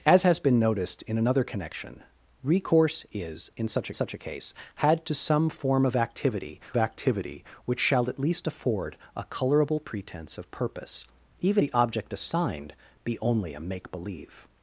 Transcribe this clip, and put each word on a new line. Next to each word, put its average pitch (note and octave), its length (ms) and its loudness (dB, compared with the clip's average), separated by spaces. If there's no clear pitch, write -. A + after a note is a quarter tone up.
As E3+ 200 8
has F3+ 160 4
been B2+ 180 4
noticed A2 460 2
in A2 160 -2
another B2+ 240 2
connection, - 600 -8
recourse D#3+ 680 2
is E2 440 -6
in A2+ 120 -2
such - 240 0
such - 240 -2
a - 80 -14
case - 320 -2
had D3+ 280 4
to D#3 100 -4
some D#3 360 2
form C3+ 340 2
of B2+ 120 2
activity G#2+ 680 -2
activity G2+ 680 -2
which B2 160 -2
shall B2 300 2
at - 100 -8
least D#3+ 260 0
afford G2 520 -4
a - 80 -6
colorable D3 560 0
pretense F2 560 -8
of F2 140 -12
purpose, - 560 -6
even G3+ 240 2
the D3 160 0
object A#2 400 0
assigned G2 580 -2
be A#2 140 -4
only G#2+ 340 0
a D2 80 -10
make F#2 300 -8
believe. F2 580 -10